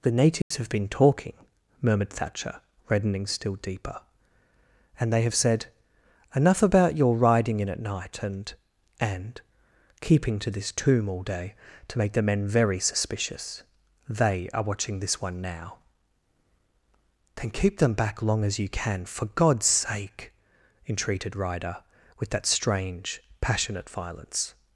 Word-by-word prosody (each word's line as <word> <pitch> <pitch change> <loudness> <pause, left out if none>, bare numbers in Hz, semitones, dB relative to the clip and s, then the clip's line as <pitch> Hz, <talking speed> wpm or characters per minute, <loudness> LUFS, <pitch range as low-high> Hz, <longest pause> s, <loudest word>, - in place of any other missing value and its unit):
"The 125 - +3
natives 150 +7 +3
have 120 -5 -6
been 100 -2 -2
talking," 140 +5 +4 0.4
murmured 105 -4 +2
Thatcher, - - -7 0.3
reddening 100 -2 0
still 100 -1 -3
deeper, 95 -1 -9 1.0
"and 115 -2 0
they 115 - +4
have 115 -1 0
said 115 -2 +3 0.7
enough 185 - +5
about 185 -5 +6
your 125 -5 +5
riding 115 -2 +4
in 100 -1 -2
at 90 - -6
night 95 -3 -8
and 100 0 -6 0.5
and 105 +1 -4 0.6
keeping 130 -9 +3
to 105 - -4
this 100 -2 -5
tomb 125 -7 +3
all 90 -2 -5
day 95 0 -7 0.3
to - - -6
make 105 -1 0
the 115 - +2
men 100 -1 0
very 105 -3 +3
suspicious. 95 - -1 0.5
They 105 -5 0
are 110 - 0
watching 100 -1 -3
this 100 - -1
one 90 -2 -6
now" 85 -2 -10 1.6
"Then 115 - -7
keep 195 - +1
them 145 -8 +4
back 110 +1 -2
long 110 0 +1
as 100 0 0
you 100 -3 -3
can. 95 -4 -4
For 120 - -6
God's 130 0 +4
sake," 105 -2 +1 0.5
entreated 100 -2 -3
Ryder 90 -2 -5 0.3
with - - -7
that - - -2
strange 95 -2 0 0.2
passionate - - -1
violence. 85 -1 -5
105 Hz, 145 wpm, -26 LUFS, 95-115 Hz, 1.6 s, about